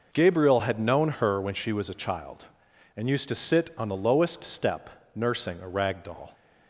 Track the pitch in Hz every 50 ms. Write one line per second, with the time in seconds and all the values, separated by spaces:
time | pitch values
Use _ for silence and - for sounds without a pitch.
0 | _ _ _ 147 165 185 180 165 151 143 131 120 110 117 110 107 110 113 131 147
1 | 160 156 143 - 120 104 98 98 98 101 95 - - 117 107 104 98 - 92 -
2 | - - 92 82 73 67 - - - - _ _ _ _ _ _ _ _ _ 104
3 | 110 127 139 135 - - 120 - - - 160 165 165 - - - 113 104 95 95
4 | 98 113 127 151 170 160 - - - - - - - 107 87 78 - - - -
5 | _ _ _ 107 113 120 120 - - - 87 87 90 92 87 98 98 95 92 92
6 | - - 82 - 69 - - _ _ _ _ _ _